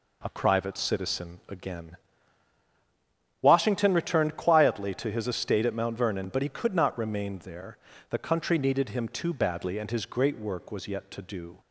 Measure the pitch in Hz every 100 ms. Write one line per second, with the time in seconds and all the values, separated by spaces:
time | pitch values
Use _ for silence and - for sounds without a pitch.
0 | _ _ 101 - 110 95 95 - - 101
1 | 92 - 85 87 - 95 95 85 82 85
2 | _ _ _ _ _ _ _ _ _ _
3 | _ _ _ _ 135 170 226 202 202 175
4 | - 165 151 - - 160 139 104 101 95
5 | 113 110 110 117 - 110 117 113 117 113
6 | 120 98 95 135 143 - 233 185 139 -
7 | 110 104 101 95 98 85 95 - - -
8 | _ - - 165 - 165 135 135 123 117
9 | 117 - 170 143 95 87 90 101 104 113
10 | - - 139 120 107 90 - 101 - 98
11 | - - 90 95 85 95 _